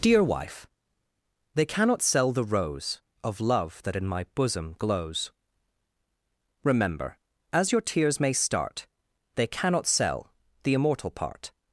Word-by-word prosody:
Dear 230 -2 +8
wife, 175 - -3 0.9
they 155 0 +4
cannot 220 +7 +2
sell 130 -3 +5
the 125 -1 0
rose 95 -10 -2 0.2
Of 110 -2 -4
love 110 -8 0
that 100 0 -4
in 95 0 -3
my 90 -1 -4
bosom 90 - -1
glows. 90 -7 -2 1.3
Remember, 100 - 0 0.3
as 185 +5 +3
your 230 - +5
tears 150 -7 +1
may 135 -2 +3
start, - - 0 0.5
They 115 -1 +1
cannot 170 +5 0
sell - - +2 0.3
the 135 - +2
immortal 140 +1 +1
part. - - -8
125 Hz, 135 wpm, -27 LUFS, 95-155 Hz, 1.3 s, Dear